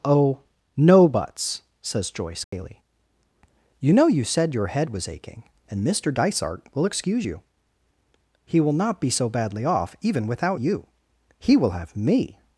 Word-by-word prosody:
"Oh! 140 -1 +3 0.4
no 180 +5 +9
'buts,'" 150 - -3 0.2
says - - -4
Joyce 85 +1 -7
gaily. 95 -1 -11 1.0
"You 145 +5 +4
know 295 +9 +7
you 265 - +3
said 160 +6 0
your 105 -3 -1
head 145 0 -3
was 95 -5 -6
aching, 115 - -15 0.3
and 100 -2 -5
Mister 155 - 0
Dysart 195 +9 -2
will - - -1
excuse 205 +3 -2
you. - - -8 1.0
He 165 -2 +2
will 150 -1 +1
not 205 0 -1
be 140 - 0
so 125 +1 +1
badly 110 -1 -4
off 180 - -1
even 210 - -1
without 175 +11 -2
you. - - -3 0.5
He 265 +4 +5
will 270 - +3
have 85 0 -10
me!" 105 - 0
145 Hz, 160 wpm, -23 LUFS, 110-185 Hz, 1.0 s, no